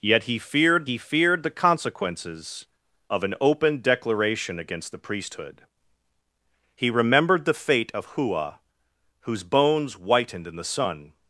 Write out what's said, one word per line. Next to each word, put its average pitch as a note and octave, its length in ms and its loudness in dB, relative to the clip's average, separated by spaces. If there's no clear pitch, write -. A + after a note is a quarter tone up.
Yet A2 220 4
he A#2+ 160 -4
feared D#3+ 480 2
he B2+ 160 -4
feared E3 460 0
the D#3 80 -4
consequences F2+ 1120 -2
of G2+ 140 0
an G2 160 -2
open D3 420 2
declaration G#2+ 760 0
against E2+ 320 -10
the - 80 -14
priesthood. - 640 -10
He B2 160 0
remembered C#3+ 560 4
the D#3 80 2
fate B2 400 0
of G#2 120 -6
Hua, F2 540 -4
whose G#2+ 220 -6
bones C#3+ 500 2
whitened G2+ 540 -2
in E2+ 80 -14
the E2+ 80 -10
sun. D#2+ 480 -6